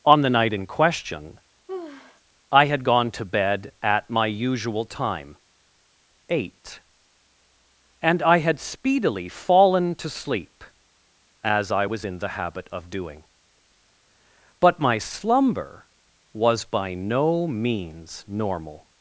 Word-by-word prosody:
On 150 0 +8
the 135 -2 +2
night 115 -2 +3
in 100 -3 -4
question, 160 - -1 1.1
I 140 +1 +8
had 145 -3 -1
gone 120 -2 +3
to 115 - -7
bed 100 +1 -1
at 105 +2 0
my 115 -1 +2
usual 115 0 -3
time 70 -8 -6 0.9
eight - - -5 1.2
and 165 +2 +2
I 170 +1 +7
had 160 -3 0
speedily 260 - -2
fallen 180 - +4
to 160 - -8
sleep, 130 - -7 0.8
as 105 -2 0
I 100 +1 +1
was 110 +1 -4
in 90 -3 -7
the - - -6
habit - - -7
of 90 0 -11
doing; 80 -5 -10 1.3
but 175 0 +6
my 125 -6 +2
slumber 235 - -1 0.4
was 115 0 +1
by 95 -5 -4
no 145 - 0
means 95 - -6
normal. 95 -7 -7
115 Hz, 120 wpm, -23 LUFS, 100-155 Hz, 1.3 s, On